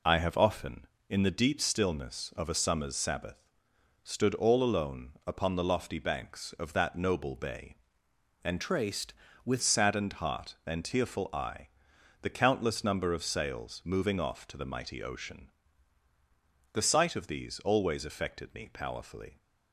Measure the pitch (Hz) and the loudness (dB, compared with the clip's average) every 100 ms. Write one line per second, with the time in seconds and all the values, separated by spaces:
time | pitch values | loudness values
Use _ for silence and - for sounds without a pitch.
0 | 82 82 85 - 104 - 67 58 - _ | 6 4 4 6 4 4 -10 -10 -16 _
1 | _ 98 98 87 127 147 - - 98 76 | _ 2 2 4 2 2 -2 2 0 0
2 | 62 - - - 82 85 - 80 71 - | -6 -10 -10 -6 -2 0 2 0 -2 -4
3 | - 69 - - _ _ _ _ _ _ | -2 -4 -6 -16 _ _ _ _ _ _
4 | - - 104 - 110 127 127 95 73 64 | -12 2 2 4 4 6 4 2 0 -6
5 | 64 - - - 95 92 87 87 - 82 | -12 -8 -8 0 0 2 2 0 0 -4
6 | 85 69 - - - - 82 98 87 87 | -2 -2 -6 -12 -14 -8 -2 0 0 0
7 | 92 87 69 65 71 60 - - _ _ | 0 2 -2 -6 -6 -8 -12 -20 _ _
8 | _ _ _ _ 90 90 - 175 104 - | _ _ _ _ -4 -2 0 0 0 -2
9 | - - - - 120 127 - - 101 104 | -10 -14 -20 -10 -2 0 2 4 4 4
10 | 98 - 80 62 - - - 82 - 123 | -2 -2 -2 -2 -8 -12 -6 -4 -2 -2
11 | 120 - 92 73 58 - 71 _ _ _ | -2 -4 -4 -4 -4 -8 -18 _ _ _
12 | - _ 101 - 123 135 113 104 107 98 | -20 _ -8 4 4 6 0 0 0 2
13 | 90 85 - 90 73 60 57 - 82 95 | 0 0 -2 -2 -2 -4 -8 -10 0 2
14 | 95 95 71 - - 69 67 64 60 64 | 2 2 -2 -4 -14 -8 -6 -6 -6 -8
15 | 57 62 - - - _ _ _ _ _ | -8 -8 -10 -12 -20 _ _ _ _ _
16 | _ _ _ _ _ _ _ 110 - 147 | _ _ _ _ _ _ _ 0 4 4
17 | 170 110 87 73 60 - 95 107 90 73 | 4 0 -6 -6 -6 -4 4 4 4 0
18 | 73 - 73 - 67 - 113 - 67 62 | -6 -6 -6 -6 -14 -14 -14 -8 -6 -6
19 | - - 53 - _ _ _ | -10 -14 -16 -18 _ _ _